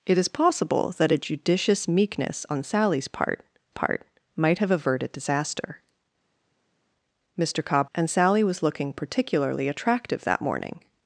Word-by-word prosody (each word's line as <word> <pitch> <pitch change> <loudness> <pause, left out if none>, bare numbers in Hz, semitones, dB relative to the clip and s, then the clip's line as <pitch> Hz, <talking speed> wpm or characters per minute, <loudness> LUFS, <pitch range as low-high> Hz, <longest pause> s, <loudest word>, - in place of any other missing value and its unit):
It 185 -2 +4
is 185 -1 +4
possible 325 - +1
that 160 -1 +3
a 160 - +6
judicious 180 +8 +1
meekness 200 +5 0
on 145 -2 -3
Sally's 185 -7 +1
part - - -3 0.3
part - - -3 0.3
might 160 +2 +3
have 205 -2 +1
averted 135 -8 0
disaster. 145 +1 -3 1.6
Mister 160 -2 -1
Cobb 140 -1 +1
and 165 -1 0
Sally 185 +5 +4
was 180 -4 0
looking 150 -2 -1
particularly 150 - -1
attractive 235 +12 -1
that - - 0
morning. - - -5
165 Hz, 135 wpm, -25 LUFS, 145-200 Hz, 1.6 s, a